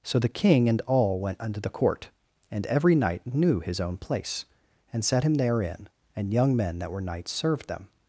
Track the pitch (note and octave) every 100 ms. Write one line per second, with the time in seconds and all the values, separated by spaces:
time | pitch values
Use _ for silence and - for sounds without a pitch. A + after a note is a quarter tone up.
0 | - B2 A#2 - G3+ C#3 A#2 A2+ - C3
1 | G#2 F#2+ G2 F#2+ A2 G#2 G#2+ - A2+ -
2 | - _ _ _ _ G#2 - C#3 F3 D#3+
3 | G2+ F2 - C3 F3 G#2 E2+ F2+ F2 F2
4 | - A#2+ - - - _ _ _ _ A#2
5 | G#2+ B2+ D3+ D3+ B2 A#2 F2 E2 G2 _
6 | _ - G2+ A2+ C3+ B2 F#2 E2+ F2+ F#2+
7 | F#2 E2+ - - D#3+ D3+ - E2+ G2 _